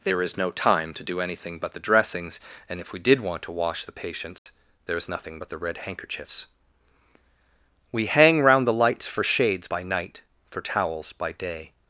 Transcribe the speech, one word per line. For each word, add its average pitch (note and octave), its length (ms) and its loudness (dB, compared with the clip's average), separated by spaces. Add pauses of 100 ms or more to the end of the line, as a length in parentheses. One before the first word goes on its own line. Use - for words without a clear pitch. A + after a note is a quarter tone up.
There F#2 180 0
is F2+ 160 -4
no F#2 140 0
time E2 440 2
to - 80 -12
do F2+ 180 -6
anything F2 380 -8
but F2 140 -6
the F2 60 -14
dressings, G#2 600 2 (280)
and F2 120 -8
if - 120 -14
we F#2+ 80 -10
did B2+ 200 6
want F2+ 240 -6
to - 80 -12
wash E2+ 340 -2
the - 60 -14
patients - 600 -12 (360)
there E2+ 100 -2
is E2+ 100 -6
nothing E2 320 -10
but D#2+ 120 -12
the E2 80 -10
red E2+ 220 -6
handkerchiefs - 680 -10 (1400)
we A2+ 140 2
hang D#3 360 6
round C3+ 260 6
the A#2 60 4
lights A#2 340 2
for - 160 -4
shades G2+ 440 0
by F2+ 200 -4
night, F#2 380 -4 (280)
for - 100 -6
towels E2 520 -2
by E2+ 200 -6
day. E2+ 380 -8 (200)